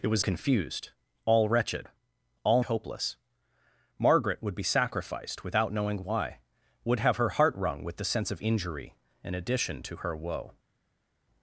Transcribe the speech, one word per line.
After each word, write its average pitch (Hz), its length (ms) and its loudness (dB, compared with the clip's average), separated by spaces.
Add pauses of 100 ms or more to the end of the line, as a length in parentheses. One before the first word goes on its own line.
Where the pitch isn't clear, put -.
It 113 60 -2
was 110 160 2
confused 98 720 0 (340)
all 110 260 4
wretched 113 380 0 (540)
all 120 220 4
hopeless. 110 560 -2 (800)
Margaret 113 460 2
would 101 120 -2
be 98 80 -6
sacrificed - 840 -2
without 110 260 2
knowing 104 320 -2
why 90 360 -4 (440)
would 117 160 2
have 117 160 4
her 117 140 2
heart 151 260 4
wrung 80 300 -2
with 85 100 -4
the 98 100 -6
sense - 260 -2
of 92 100 -6
injury 87 540 -2 (280)
in 92 100 -6
addition 90 500 -4
to 87 140 -8
her 85 180 -4
woe. 78 380 -6 (880)